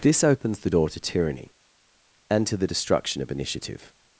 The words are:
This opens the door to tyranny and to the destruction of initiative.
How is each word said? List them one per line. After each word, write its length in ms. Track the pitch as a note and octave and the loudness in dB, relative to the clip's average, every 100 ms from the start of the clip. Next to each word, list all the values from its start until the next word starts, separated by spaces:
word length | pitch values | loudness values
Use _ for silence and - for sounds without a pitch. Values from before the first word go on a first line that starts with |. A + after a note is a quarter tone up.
This 220 | D3 D#3 | 4 4
opens 360 | D#3 C3+ A2+ G#2 | 4 2 0 -2
the 120 | - | 2
door 220 | F2 D#2 | 2 2
to 100 | - | -2
tyranny 540 | - F2+ D#2+ C2 - _ _ _ _ _ _ _ _ | -4 0 0 -2 -12 _ _ _ _ _ _ _ _
and 160 | G#2+ | 0
to 100 | G#2+ | 0
the 120 | G#2 F#2 | 0 -2
destruction 560 | F2 - D2 - C#2 | -2 0 0 0 -6
of 100 | B1+ | -6
initiative. 640 | C#2 C2+ - - - - _ _ | -6 -6 -8 -10 -14 -16 _ _